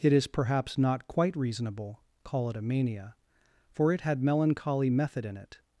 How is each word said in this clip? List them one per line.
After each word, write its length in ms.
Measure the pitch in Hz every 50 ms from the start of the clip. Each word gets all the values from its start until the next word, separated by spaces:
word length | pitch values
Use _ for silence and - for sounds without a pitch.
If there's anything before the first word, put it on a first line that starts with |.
It 120 | - 151 139
is 120 | 139 131
perhaps 540 | - - - 131 110 139 135 131 - - 143
not 280 | 131 131 131 123 -
quite 300 | - - 165 170 185 175
reasonable 640 | 156 131 120 110 113 120 110 101 110 104 104 107 _ _ _ _ _ _
call 260 | - - 131 120 117
it 80 | 113
a 40 | 113
mania, 520 | 104 117 127 135 131 120 110 101 95 107 - _ _ _ _ _ _ _ _ _ _ _
for 220 | _ - 151 160
it 100 | 180 180
had 220 | - 160 147 131 131
melancholy 640 | 143 147 151 156 156 147 - - 151 139 139 135 131
method 360 | 123 131 151 143 - 131 110
in 120 | 104 98
it. 220 | 98 98 _ - - _ _ _ _